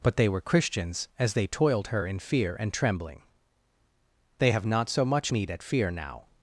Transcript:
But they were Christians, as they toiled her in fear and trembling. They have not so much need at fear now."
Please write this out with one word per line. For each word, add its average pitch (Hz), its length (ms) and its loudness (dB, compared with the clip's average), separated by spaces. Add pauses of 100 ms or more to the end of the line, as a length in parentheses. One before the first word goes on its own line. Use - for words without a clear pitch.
But 123 140 4
they 113 100 6
were 95 140 0
Christians, 90 680 0 (120)
as 120 140 0
they 104 140 0
toiled 131 400 0
her 98 200 -2
in 95 120 -4
fear 101 400 0
and 107 140 -2
trembling. 85 480 -2 (1160)
They 127 120 6
have 107 140 0
not 113 240 0
so 135 160 0
much 139 280 0
need 101 200 0
at 85 100 -8
fear 107 300 0
now." 71 380 -10 (140)